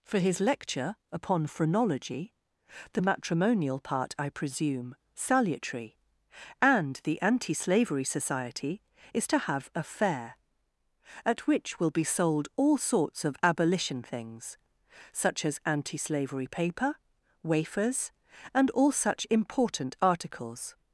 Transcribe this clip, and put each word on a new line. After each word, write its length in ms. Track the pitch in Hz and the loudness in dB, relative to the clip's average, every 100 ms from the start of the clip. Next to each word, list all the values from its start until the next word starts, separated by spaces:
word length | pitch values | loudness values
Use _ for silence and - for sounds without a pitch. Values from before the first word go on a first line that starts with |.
for 160 | - 208 | -2 2
his 220 | 180 175 | 2 2
lecture 540 | 208 285 - - 135 220 _ | 0 0 -4 -4 -4 -6 _
upon 360 | 170 - 180 151 | -10 -2 0 0
phrenology 840 | - 156 196 240 131 - 123 185 _ _ _ _ - - | 0 2 2 2 -2 -4 -8 -10 _ _ _ _ -20 -6
the 80 | - | 0
matrimonial 800 | 185 - - 165 196 226 143 135 | 0 0 -2 2 4 2 2 -2
part, 360 | - 135 127 - | -2 -2 -2 -4
I 120 | 143 | -6
presume, 680 | - 143 131 151 131 123 131 _ | -4 -6 -2 -2 -2 -6 -14 _
salutary; 840 | - - 262 208 139 - 123 110 _ _ _ _ - - - | -10 2 2 4 -2 -6 -8 -10 _ _ _ _ -20 -20 2
and 400 | 262 247 143 131 | 4 4 2 -2
the 180 | - 156 | -4 0
Anti 320 | 196 247 - | 2 2 0
Slavery 520 | 156 - 196 240 139 | -2 2 4 4 0
Society 760 | 131 151 - 135 123 - 143 196 _ _ - | 0 -2 -2 -2 -4 -6 -6 -6 _ _ -6
is 140 | - - | -4 0
to 140 | 294 | 0
have 320 | - 139 - | 0 -4 -4
a 80 | 170 | -8
fair, 560 | - - 202 131 117 - _ _ _ _ _ _ - - - | -8 0 0 0 -6 -16 _ _ _ _ _ _ -20 -4 -2
at 220 | 233 - | 0 2
which 320 | 277 - - | 2 0 -2
will 100 | 165 | 0
be 140 | 160 | 2
sold 440 | 156 - 170 151 147 - | 0 2 2 2 -2 2
all 220 | 285 294 | 4 4
sorts 460 | - 208 147 - | 2 2 0 -2
of 120 | 156 135 | -4 2
abolition 640 | 180 165 165 180 - 131 | 2 4 2 2 -2 -6
things, 520 | 117 123 113 113 - - _ _ _ - - | -6 -10 -10 -14 -16 -18 _ _ _ -20 -12
such 320 | - 185 - | -2 -2 0
as 160 | 156 143 165 | -4 -2 -2
anti 320 | 147 - 160 | -2 -2 -8
slavery 480 | - 147 135 135 127 | -4 -2 -2 -4 -6
paper, 540 | - 175 - 269 302 _ _ _ _ | -2 -4 0 -4 -4 _ _ _ _
wafers, 680 | 165 156 156 - 226 262 - _ _ - - | -2 0 0 -2 -2 -2 -8 _ _ -20 -2
and 160 | 262 269 | 2 4
all 220 | - 277 | 4 4
such 340 | - 214 - - | 4 0 -2 0
important 640 | 220 208 - - - 131 - | 0 2 0 0 0 -6 2
articles. 760 | 185 175 160 - 120 117 - - _ | 2 2 -4 -10 -10 -10 -14 -16 _